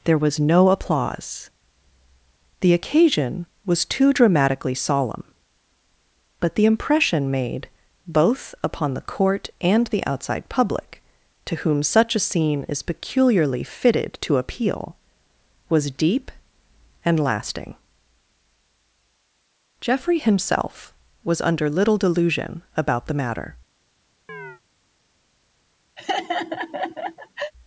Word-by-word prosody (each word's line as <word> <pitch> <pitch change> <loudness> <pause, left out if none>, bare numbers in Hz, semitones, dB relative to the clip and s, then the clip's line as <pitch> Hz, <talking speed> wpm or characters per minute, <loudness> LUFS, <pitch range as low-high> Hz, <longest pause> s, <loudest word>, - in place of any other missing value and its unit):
There 165 -2 +5
was 150 0 0
no 170 +5 +6
applause, 190 - -2 1.1
the 180 -2 +6
occasion 175 - +2 0.2
was 175 -1 +2
too 275 +1 +4
dramatically 140 - +3
solemn, 135 -2 -1 1.1
but 170 -1 -1
the 215 - +4
impression 220 - +3
made 130 -3 -4 0.4
both 170 - +1
upon 145 -4 -2
the - - -9
court 195 +1 0
and 215 +6 +3
the 210 -3 -2
outside 135 - -4
public, - - -2 0.4
to - - -4
whom 145 -2 0
such 225 - +4
a - - +2
scene 155 -7 0
is 145 -1 -4
peculiarly 170 - +1
fitted 245 -2 0
to 145 - +1
appeal, 205 - -4 0.7
was 150 -4 +2
deep 175 - 0 0.7
and 170 -2 +3
lasting. 145 -2 -3 2.1
Geoffrey 270 +8 +1
himself 205 - -1 0.3
was 170 -1 0
under 155 -2 +1
little 205 +7 +2
delusion 170 -2 0
about 130 -6 -1
the 155 - -4
matter. 120 - -5
170 Hz, 100 wpm, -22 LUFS, 145-215 Hz, 2.1 s, no